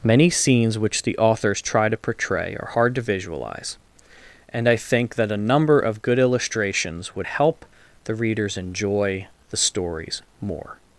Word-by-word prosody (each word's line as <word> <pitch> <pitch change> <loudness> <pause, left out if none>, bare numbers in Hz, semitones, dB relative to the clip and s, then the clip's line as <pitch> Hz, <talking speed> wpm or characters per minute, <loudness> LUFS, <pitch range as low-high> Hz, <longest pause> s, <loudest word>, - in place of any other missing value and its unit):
Many 135 +10 +6
scenes 115 -8 +3
which 110 0 0
the - - -2
authors 110 -2 +2
try 110 -1 +2
to 110 0 -1
portray - - -3
are - - -9
hard 120 +1 +3
to 130 - -1
visualize, 100 -5 -6 0.8
and 120 +1 0
I 120 - +6
think 120 +1 -1
that 110 -2 0
a 105 - -3
number 145 +7 +4
of 110 -3 -2
good 125 0 +2
illustrations 105 -8 0
would - - -6
help - - 0 0.4
the 110 - -5
readers 110 -3 -2
enjoy 95 +1 -2 0.2
the - - -9
stories 80 -2 -1 0.2
more. - - -9
110 Hz, 160 wpm, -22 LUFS, 100-120 Hz, 0.8 s, Many